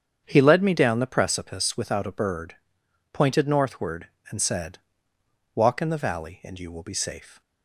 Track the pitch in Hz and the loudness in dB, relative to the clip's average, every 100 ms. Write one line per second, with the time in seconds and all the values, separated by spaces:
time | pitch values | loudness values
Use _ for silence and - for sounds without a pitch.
0 | _ _ - 147 135 180 196 165 127 113 | _ _ 4 6 8 6 4 2 2 2
1 | 127 - 92 - - 95 - - 107 104 | 0 0 0 -2 -8 -8 -6 -6 -4 -4
2 | 101 - 101 85 82 - _ _ _ _ | -4 -4 -4 -4 -10 -18 _ _ _ _
3 | _ - 143 143 143 147 135 - 90 82 | _ 0 2 2 0 0 0 -4 -8 -8
4 | - _ - 104 - 98 82 - _ _ | -12 _ -14 -6 -4 -4 -8 -14 _ _
5 | _ _ _ _ _ - 113 - 160 160 | _ _ _ _ _ 2 2 2 -4 -4
6 | 117 85 80 95 92 92 87 82 92 98 | -4 -6 -10 -16 -16 -14 -12 -12 -10 -8
7 | - 71 - - _ _ | -8 -10 -20 -20 _ _